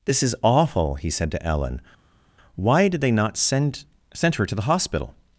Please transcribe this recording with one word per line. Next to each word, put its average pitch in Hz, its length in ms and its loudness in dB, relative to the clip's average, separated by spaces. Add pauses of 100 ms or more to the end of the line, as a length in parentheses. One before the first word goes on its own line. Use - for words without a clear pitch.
"This - 180 0
is 123 180 0
awful," 110 540 2
he 78 160 -6
said 80 200 -2
to - 140 -6
Ellen. 69 340 -2 (760)
"Why 139 340 2
did 180 120 -2
they 135 100 2
not 107 280 2
send 139 460 -2 (280)
send 170 220 0
her 107 100 0
to 92 100 -4
the 95 140 -4
hospital?" 82 460 -2 (240)